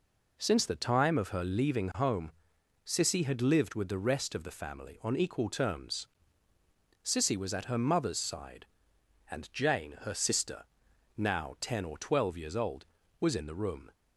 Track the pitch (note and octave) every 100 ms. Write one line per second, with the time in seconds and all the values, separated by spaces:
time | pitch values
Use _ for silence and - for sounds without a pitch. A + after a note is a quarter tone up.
0 | _ _ _ _ - A3+ - E2 - B2
1 | D3 D3+ F#2+ F2+ F2+ G2 C#3+ B2 F#2+ F#2
2 | C3+ G2+ D#2+ - _ _ _ _ - -
3 | E3 F#3 C#3 C3 B2 D#3+ A2 A2 F#2 F#2+
4 | G#2+ C3+ - F#2+ D#2 - D2+ C#2 C2+ D2+
5 | A2 C#3 F3+ - G#2+ - B2 D2 B1+ -
6 | - _ _ _ _ _ _ _ _ _
7 | - B3+ - G2 F#2+ G2 A2 A#2+ B2 E3+
8 | A2+ - - D2+ C#2 B1 - _ _ _
9 | _ _ - D2 D2 - C#3+ B2 D2 C#2+
10 | - - - - - A#1+ - _ _ _
11 | _ - G#2 F2+ C#2+ C2+ - A2+ F2 D2
12 | - D3 G2+ E2 D#2 G2+ G#2+ C2+ - _
13 | _ _ E3+ A2+ D2+ E2 G#2 C#2+ G#1+ _
14 | _